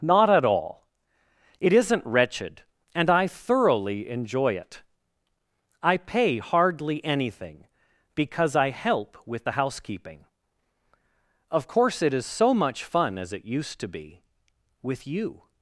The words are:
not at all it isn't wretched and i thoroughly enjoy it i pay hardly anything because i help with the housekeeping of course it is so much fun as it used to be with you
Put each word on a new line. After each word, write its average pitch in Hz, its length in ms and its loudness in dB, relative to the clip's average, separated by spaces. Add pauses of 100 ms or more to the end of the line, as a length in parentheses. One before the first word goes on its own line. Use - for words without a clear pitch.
not 190 280 6
at 170 160 6
all 87 420 0 (720)
it - 140 4
isn't 220 320 2
wretched 117 580 0 (320)
and 165 140 2
i 180 180 4
thoroughly 113 800 0
enjoy 120 440 -2
it - 280 -10 (1000)
i 175 140 4
pay 185 420 -2
hardly 156 680 0
anything 117 640 -6 (480)
because 151 400 -2
i 139 160 2
help 127 540 -4
with 117 200 -8
the 120 100 -4
housekeeping 95 760 -6 (1200)
of 156 180 -2
course 233 340 0
it 147 120 2
is 127 120 -2
so 247 280 2
much 147 300 0
fun 127 340 -2
as 92 160 -8
it 95 120 -12
used 135 340 -6
to 110 80 -6
be 82 340 -14 (600)
with 131 260 -8
you 160 360 -8 (180)